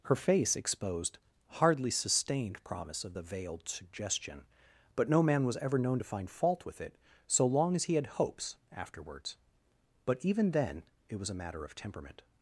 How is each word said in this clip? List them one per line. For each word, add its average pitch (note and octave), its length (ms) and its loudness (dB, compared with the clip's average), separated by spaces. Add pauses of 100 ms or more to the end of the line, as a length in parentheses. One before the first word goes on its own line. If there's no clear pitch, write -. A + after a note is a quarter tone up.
Her C#3 120 4
face, F3+ 400 2
exposed, - 640 -4 (280)
hardly C#3 440 4
sustained A#2 720 0
promise F2+ 400 -8
of F#2 120 -10
the F#2 80 -6
veiled E2+ 460 -8
suggestion; - 800 -6 (500)
but A#2 140 2
no D#3+ 120 8
man C#3+ 220 4
was A#2 140 0
ever C#3 200 0
known B2+ 220 2
to C3 60 -2
find G2 260 -6
fault F3 340 0
with - 160 -12
it D#2+ 160 -8 (300)
so - 200 4
long D3+ 280 4
as E3+ 100 0
he E3+ 100 0
had D3 120 2
hopes; - 500 -2 (140)
afterwards D#2 680 -12 (720)
but C3 160 0
even G3+ 280 2
then G2 320 0 (260)
it A2+ 60 -6
was G2 120 -6
a G2 60 -6
matter E2 320 -6
of - 80 -16
temperament. - 480 -12 (200)